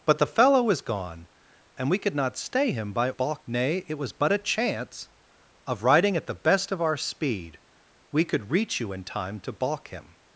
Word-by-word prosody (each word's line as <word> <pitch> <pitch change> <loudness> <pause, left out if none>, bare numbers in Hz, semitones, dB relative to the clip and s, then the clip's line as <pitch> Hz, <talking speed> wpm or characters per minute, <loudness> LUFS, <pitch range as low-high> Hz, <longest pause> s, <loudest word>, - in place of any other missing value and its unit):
But - - +5
the - - +3
fellow 260 +2 +6
was 200 - +2
gone 90 -6 -6 0.5
and 130 +1 -2
we 185 +5 +3
could 205 -4 -2
not 135 -3 -1
stay 270 +2 0
him 105 -4 -5
by 120 +4 +1
balk, 135 +3 -4
nay, 130 +10 -1
it 155 - -4
was 140 -7 -5
but 145 - +1
a 200 - +4
chance, 215 +3 -2 0.6
of - - -5
riding 200 -3 +6
at - - -5
the - - -5
best 195 +5 +2
of 190 -3 -2
our 160 -2 +1
speed, 115 - -4 0.5
we 155 +3 +3
could 105 -8 -3
reach 200 +7 +1
you 115 -5 -5
in 95 -1 -8
time 95 +3 -6
to - - -7
balk - - -4
him. - - -15
145 Hz, 210 wpm, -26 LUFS, -, 0.6 s, fellow